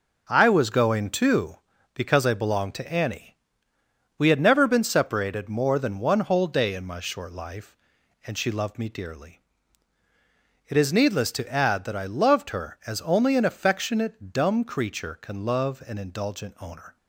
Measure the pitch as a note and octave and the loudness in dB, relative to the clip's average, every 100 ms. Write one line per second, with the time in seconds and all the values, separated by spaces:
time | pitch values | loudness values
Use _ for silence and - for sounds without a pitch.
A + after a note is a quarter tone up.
0 | _ _ _ B2+ A3+ F#3 A2+ B2+ A#2 A2 | _ _ _ 6 6 6 4 4 4 2
1 | G#2 - C4+ G3+ D#2+ - _ _ _ - | -2 0 2 2 0 -12 _ _ _ -8
2 | B2 D3 B2+ G#2+ G#2+ G2+ G2 - - E3+ | 2 4 4 0 0 0 -2 -8 -6 -2
3 | D3 - - _ _ _ _ _ _ _ | -2 -4 -16 _ _ _ _ _ _ _
4 | _ _ D3+ D3 F3+ C4+ C4+ B3 A3 E3 | _ _ 2 6 6 6 4 4 2 0
5 | C3+ G#2+ G2 G2+ G2 G#2+ C3+ C#3 B2+ G2 | 2 0 -2 -4 -6 -2 0 0 -2 -2
6 | B2 G3+ - F#3 F3+ C#3 A2 F#2+ F#2 F2 | 0 0 2 0 2 0 0 -2 -8 -8
7 | - - E2+ F2 E2 F#2+ - _ _ _ | -8 -10 -10 -10 -10 -12 -16 _ _ _
8 | _ _ - G#2 A#2+ G#2+ G#2 - A2 - | _ _ -10 -6 -4 -2 -4 -4 -8 -8
9 | F2 D#2 D#2 _ _ _ _ _ _ _ | -10 -12 -20 _ _ _ _ _ _ _
10 | _ _ _ _ _ _ _ C#3 C#3+ F#3 | _ _ _ _ _ _ _ 0 2 2
11 | C#4+ F3+ A2+ - A#2 C#3 C3 G2 F#2+ G2+ | 2 2 -2 -4 -6 0 0 0 -4 -8
12 | F#2+ A2+ A#3 F#3+ - G2 D#2 - - A2 | -8 0 2 2 0 -8 -8 -12 -10 -8
13 | - F#3 B3+ C4+ G#3 - F#3+ F#3+ - A3 | 0 0 2 2 0 0 -2 -2 -4 -2
14 | A3 _ F#2+ C3 E3 A3+ A#3 - G#2+ - | -4 _ -6 0 0 0 -2 -4 -4 -6
15 | E2+ D#2 - G2+ G#2+ B2+ C3+ C3 - G#2 | -10 -12 -12 -8 -2 -2 -2 -6 -10 -10
16 | F#2+ G2 G2+ G2+ G2+ - F2 E2 - _ | -8 -6 -8 -6 -14 -12 -16 -14 -18 _